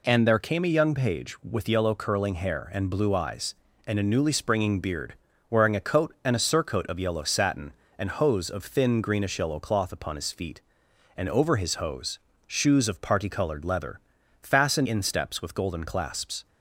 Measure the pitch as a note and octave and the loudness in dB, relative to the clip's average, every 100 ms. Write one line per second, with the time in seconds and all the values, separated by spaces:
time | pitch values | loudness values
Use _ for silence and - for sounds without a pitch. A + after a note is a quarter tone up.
0 | - A#2+ A2+ A2 - E3 F3+ D#3 D#3 C#3+ | 4 4 6 4 2 -2 2 2 2 2
1 | B2 D2+ B1+ - G2 A2 G#2+ A2 A2 G#2+ | 0 -2 -6 -14 -6 -4 2 2 2 0
2 | - G2+ G2+ F2+ F#2+ D2+ - G2+ F#2+ F#2+ | -2 0 0 -2 -2 -4 -4 -4 -2 0
3 | G#2 F#2+ D2+ A1+ - - _ _ - G#2 | 2 0 -2 -6 -10 -10 _ _ -4 -2
4 | G2+ A#2 D3+ C#3 - A2 G#2+ G2 F#2+ E2 | 2 2 2 0 0 2 2 0 -2 -4
5 | A#1+ - _ _ _ A2+ A2 G#2 - D3+ | -8 -14 _ _ _ 4 4 2 2 2
6 | D#3+ _ B2+ A#2+ - D#3+ D#3 G2 - F2+ | 0 _ 0 0 2 0 0 -4 -4 -4
7 | F2+ E2 D2+ - F#2+ D2 D2 - _ - | -4 -2 -2 0 0 -2 -10 -16 _ -8
8 | G2 - D3+ G2+ F2 G2+ - - B2+ A#2 | -8 0 2 2 -2 -8 -4 0 2 2
9 | G#2 G#2 G2 - E2+ D2+ - G#2 F2+ E2 | 2 0 0 -2 -4 -4 0 0 0 -6
10 | - D2+ - - E2+ - _ _ _ _ | -10 -6 -8 -8 -10 -10 _ _ _ _
11 | _ - F#2 A#2 D3+ B2 E2+ - E2+ C2 | _ -6 0 2 2 2 0 -4 -4 -6
12 | - - _ _ _ - D3 C#3+ A2 F#2 | -10 -12 _ _ _ 0 4 4 2 -4
13 | - G#2 G2+ - E2+ D2+ E2+ F2+ C#2+ - | 0 0 0 -2 -4 -4 -2 -2 -4 -14
14 | _ _ _ _ - C#3 C#3+ D#3 B2+ G#2+ | _ _ _ _ 2 4 4 2 0 0
15 | F#2+ E2+ C#2+ - E2+ - F#2+ E2+ D#2+ F#2+ | 0 -2 -4 -8 -6 -4 -4 -4 -4 -4
16 | D#2 - - - - _ | -4 -6 -8 -10 -12 _